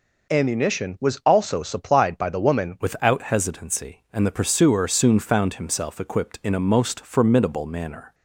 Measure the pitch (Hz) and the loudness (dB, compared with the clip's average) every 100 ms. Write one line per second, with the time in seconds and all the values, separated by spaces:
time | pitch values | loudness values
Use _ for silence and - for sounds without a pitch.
0 | _ _ _ 151 135 117 165 - 95 92 | _ _ _ 0 2 0 -2 -2 -8 -2
1 | 135 131 151 196 202 87 78 98 - 139 | -4 0 2 2 2 -6 -6 -10 0 2
2 | 95 85 92 92 117 131 87 90 101 - | 2 -2 -6 0 0 0 -4 -6 -6 0
3 | 117 127 - 110 95 80 101 - 67 - | 0 0 -2 -2 -2 -8 -8 -8 -10 -18
4 | _ 110 101 - 95 - 165 104 87 - | _ -2 -2 0 -4 4 4 4 0 2
5 | 127 107 - 113 95 - 80 - 78 - | 4 4 2 0 0 -4 -8 -6 -6 -8
6 | 95 107 - - 107 95 92 110 120 - | -6 -6 -6 -8 -4 -2 2 2 0 -8
7 | - - 113 123 95 73 76 85 82 73 | -4 2 4 4 2 -4 -8 -8 -8 -12
8 | - _ | -20 _